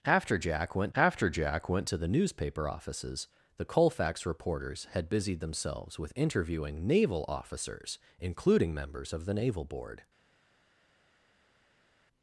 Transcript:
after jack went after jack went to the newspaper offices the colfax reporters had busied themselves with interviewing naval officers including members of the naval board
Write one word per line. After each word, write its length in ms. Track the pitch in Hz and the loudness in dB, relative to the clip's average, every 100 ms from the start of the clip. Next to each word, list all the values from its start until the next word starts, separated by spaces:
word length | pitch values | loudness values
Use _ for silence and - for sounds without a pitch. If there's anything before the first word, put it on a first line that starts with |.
after 340 | - 185 - 101 | 6 4 4 0
jack 360 | 85 78 87 | 2 0 0
went 180 | 95 98 | 0 0
after 360 | 127 170 - 98 | 4 4 4 0
jack 380 | 76 76 78 - | 2 0 0 0
went 180 | 92 - | 0 0
to 100 | 87 | -2
the 100 | 82 | 2
newspaper 640 | 135 196 - 73 78 76 | 2 2 -2 -4 -2 -4
offices 580 | - - 73 64 65 - _ _ - | -4 -8 -8 -6 -8 -10 _ _ -10
the 80 | |
colfax 600 | 85 - 165 - 82 82 | 0 6 6 4 0 0
reporters 600 | 87 80 - 78 65 76 - | -4 -4 -2 -4 -4 -8 -4
had 160 | 92 82 | -4 0
busied 320 | 107 98 85 | 0 0 -4
themselves 600 | 80 76 - 69 - - | -4 -4 -4 -6 -8 -8
with 120 | 78 | -8
interviewing 720 | - 156 - 82 82 73 76 90 | -2 0 0 0 -2 -2 -2 2
naval 360 | 190 143 85 - | 4 4 0 -2
officers 720 | 69 - - - 50 - - _ _ | -4 -6 -8 -8 -8 -10 -12 _ _
including 540 | 92 87 180 208 87 | -6 0 4 6 4
members 360 | 76 69 67 69 | 0 -6 -8 -6
of 140 | 80 | -6
the 80 | 87 | -2
naval 320 | 104 127 95 | 0 0 -2
board 400 | 76 69 60 57 - _ _ _ _ _ _ _ _ _ _ _ _ _ _ _ _ _ _ _ _ _ | -4 -6 -8 -12 -18 _ _ _ _ _ _ _ _ _ _ _ _ _ _ _ _ _ _ _ _ _